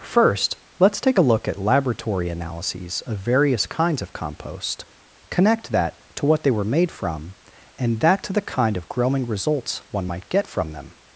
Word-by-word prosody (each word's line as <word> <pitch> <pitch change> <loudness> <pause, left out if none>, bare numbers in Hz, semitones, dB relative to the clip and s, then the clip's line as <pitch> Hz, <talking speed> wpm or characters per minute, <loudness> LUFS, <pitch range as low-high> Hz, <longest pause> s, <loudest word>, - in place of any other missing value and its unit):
First, - - +3 0.2
lets 200 +3 +5
take 260 -6 +3
a - - +8
look 115 -8 +3
at - - -3
laboratory 110 -5 +1
analyses 85 +2 -5
of 110 -5 -6
various 125 -1 +3
kinds 160 - 0
of 95 -2 -9
compost, 75 -2 -6 0.4
connect 220 +5 +2
that - - 0 0.2
to - - -3
what 155 +1 +4
they 140 - +4
were 105 -4 0
made 165 - +2
from 85 -1 -6 0.4
and 115 -2 -1
that 185 +5 +5
to - - -5
the 210 - +2
kind 115 - 0
of 90 - -9
growing 130 +1 0
results 120 +5 -2
one 100 -3 -3
might 90 +1 -7
get 200 +2 +1
from 80 -1 -4
them. 75 -3 -14
115 Hz, 185 wpm, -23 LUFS, 90-155 Hz, 0.4 s, a